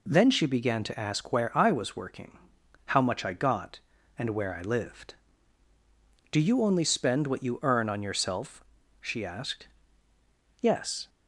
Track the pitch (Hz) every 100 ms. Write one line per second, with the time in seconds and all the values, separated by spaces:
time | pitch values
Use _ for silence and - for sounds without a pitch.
0 | - 151 254 254 151 127 120 113 104 -
1 | 104 101 - 123 117 151 214 143 98 -
2 | 95 - - - - _ _ _ - 139
3 | 127 110 101 92 139 107 87 - _ _
4 | _ - 120 107 98 87 92 120 95 -
5 | - - _ _ _ _ _ _ _ _
6 | _ _ _ 151 156 254 214 185 156 -
7 | 123 131 143 127 127 120 139 120 110 104
8 | 104 - - 92 135 - - _ _ _
9 | - 120 92 92 - - - _ _ _
10 | _ _ _ _ _ _ 233 185 - -
11 | - _